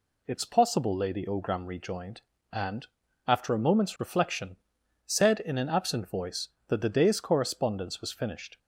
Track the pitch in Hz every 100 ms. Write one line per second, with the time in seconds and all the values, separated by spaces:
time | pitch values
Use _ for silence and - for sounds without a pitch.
0 | _ _ - 123 - - 233 - 113 92
1 | 98 95 90 101 98 92 90 90 - 90
2 | 90 110 _ _ _ 110 95 107 - _
3 | _ _ - 123 - 117 123 214 196 -
4 | 120 175 170 - 92 90 _ _ _ _
5 | - - 208 220 - 131 139 165 - 127
6 | 95 98 90 - - _ _ 113 113 131
7 | 180 208 - 151 123 - 123 98 90 -
8 | - - 113 85 - -